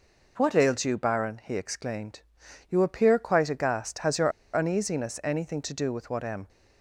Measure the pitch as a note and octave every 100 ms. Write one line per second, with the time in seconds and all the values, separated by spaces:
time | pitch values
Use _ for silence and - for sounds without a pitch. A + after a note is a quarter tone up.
0 | _ _ _ - D4 F3 C3+ B2 C3+ A#2+
1 | A#2 A#2 A2 A2 - A2 - - B2+ G#2+
2 | G#2+ - _ _ - - _ F3+ F#3 -
3 | A3 A3+ - F3 D3+ C#3 C3+ A2+ - -
4 | D#3 D3 D#3+ - _ - E3 F#3+ G3+ D#3
5 | A#2 - D3 D3+ E3 D#3 - C#3+ C#3 A#2+
6 | - A#2+ A#2 G#2 F#2+ _ _ _